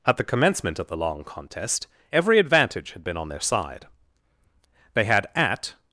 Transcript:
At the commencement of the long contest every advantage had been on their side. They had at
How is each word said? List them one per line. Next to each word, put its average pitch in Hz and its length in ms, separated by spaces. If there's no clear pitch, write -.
At - 140
the 120 60
commencement 127 560
of - 80
the 82 100
long 80 260
contest - 640
every 196 260
advantage 151 540
had 82 100
been 87 140
on 80 120
their 73 140
side. 82 440
They 110 100
had 104 300
at 123 400